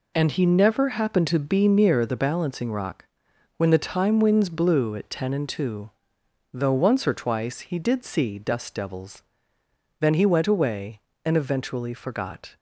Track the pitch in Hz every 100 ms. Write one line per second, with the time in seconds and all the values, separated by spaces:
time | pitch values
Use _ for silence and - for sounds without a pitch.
0 | _ 160 160 - 180 180 208 226 269 214
1 | 214 180 160 165 147 196 202 202 208 127
2 | 117 123 139 170 151 - 120 104 95 -
3 | _ _ _ _ _ _ 165 160 - 185
4 | 196 220 214 214 185 165 175 156 113 104
5 | - - 131 139 143 - 131 107 104 _
6 | _ _ _ _ _ 127 135 131 180 262
7 | - 123 - 110 117 - - 175 190 254
8 | - - 120 101 104 120 - - 98 92
9 | 95 - _ _ _ _ _ _ _ _
10 | 156 156 202 165 170 202 135 104 101 107
11 | _ _ 160 165 135 135 - 127 120 120
12 | - 113 92 85 - _